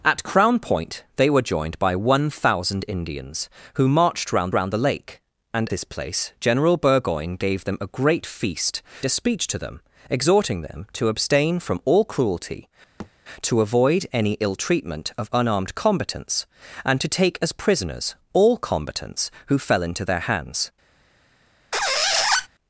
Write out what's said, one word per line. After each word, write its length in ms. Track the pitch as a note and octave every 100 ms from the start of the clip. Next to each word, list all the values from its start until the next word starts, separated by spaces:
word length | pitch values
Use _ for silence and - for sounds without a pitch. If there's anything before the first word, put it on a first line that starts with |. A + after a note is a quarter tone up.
At 200 | D3 D3
Crown 340 | - F#3+ A3 B3
Point 460 | - F2 E2 - _ -
they 120 | C#3
were 140 | C#3+
joined 340 | A#2 E2 D#2 -
by 180 | F#2+
one 360 | F#2 A2+ C3+ D3+
thousand 540 | - C3 F#2+ F2+ G2 -
Indians, 640 | F#2 E2 C#2 C2 D#2+ - - -
who 120 | - C3
marched 460 | D3 E3+ - -
round 180 | G#2+ F2+
round 180 | G#2 F#2+
the 140 | G#2+
lake, 340 | C3+ E2+ - - _ _ _
and 160 | A#2 A2
this 160 | F#2
place 500 | - - C#2 - - _
General 380 | A#2+ B2 D#3+ F3
Burgoyne 580 | C#3 C3+ G#2+ D#2 E2 F2+
gave 280 | G2 F#2+
them 140 | - G2
a 60 | G2
great 400 | - C#3 E3 -
feast 560 | - G#2+ D#2 - - _ -
a 60 | C3+
speech 380 | - - A3 -
to 100 | F#2
them, 240 | C#2+ - _ _ -
exhorting 540 | B2+ C#3 G3+ G3+ F#2
them 240 | D#2 C#2+ F#2+
to 140 | - A2+
abstain 500 | A2+ - C#3+ D#3 F3
from 240 | - F2
all 220 | - F3+ A3
cruelty, 640 | - A2+ F2 - - - _ _ _ - _ - -
to 180 | - A2+
avoid 480 | G#2+ A#2+ C3 F3+ -
any 200 | A#2+ G#2 G#2
ill 160 | G#2
treatment 560 | F#2+ - F3 - D#2 - -
of 120 | A2
unarmed 420 | B2 A#2+ G2+ F#2
combatants, 720 | - A3 F3+ - - - - - _ - -
and 160 | - C3+
to 80 | E3
take 280 | - F#3 -
as 100 | D#3+
prisoners 640 | - - F#3 F2+ B1 - - _
all 260 | F3 G#3+ A3+
combatants 720 | - E2 D2 - G1+ - - - -
who 120 | C#3
fell 240 | - G#2
into 220 | F2 F2
their 160 | F#2+ F2
hands. 500 | - G2 B1+ - - _ _ _ _ _ _ _ _ _ _ - F#5+ C#5+ F5 - - - - _